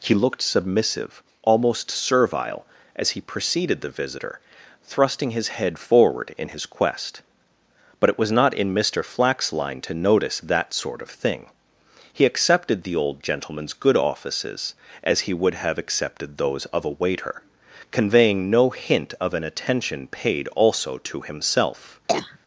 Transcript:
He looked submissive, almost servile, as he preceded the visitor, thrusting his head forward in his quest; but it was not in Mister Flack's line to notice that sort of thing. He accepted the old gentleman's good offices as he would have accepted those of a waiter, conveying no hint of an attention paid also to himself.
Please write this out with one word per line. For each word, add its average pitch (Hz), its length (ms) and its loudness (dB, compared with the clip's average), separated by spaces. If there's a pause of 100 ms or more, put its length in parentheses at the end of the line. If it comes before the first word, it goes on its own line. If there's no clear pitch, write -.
He - 140 2
looked 113 260 0
submissive, 92 800 -2 (220)
almost 113 480 2
servile, 80 720 0 (300)
as - 160 -2
he - 100 -8
preceded 101 600 -2
the 71 160 -8
visitor, 67 420 -8 (440)
thrusting 135 480 0
his 113 180 -2
head 87 280 -2
forward 82 640 4
in 73 100 -6
his 76 180 -10
quest; - 560 -4 (800)
but 101 80 4
it - 100 2
was 110 140 0
not 123 220 4
in 98 180 0
Mister 95 320 0
Flack's - 480 0
line 69 300 -4
to - 120 -8
notice 92 460 2
that 85 320 -2
sort - 300 -6
of - 80 -16
thing. - 400 -6 (640)
He 143 100 4
accepted 120 600 0
the 87 120 -4
old 73 260 -2
gentleman's 76 520 -6
good 131 240 4
offices - 760 -4 (300)
as 87 240 0
he 95 60 0
would 87 220 2
have 82 220 -2
accepted 73 600 -6
those 69 300 0
of 82 180 -2
a 73 100 -4
waiter, - 460 -4 (500)
conveying 104 580 4
no 120 200 4
hint - 500 -2
of 92 140 -2
an 82 100 -4
attention 80 640 -4
paid 80 460 -4
also - 460 2
to - 200 -8
himself. - 760 -4 (500)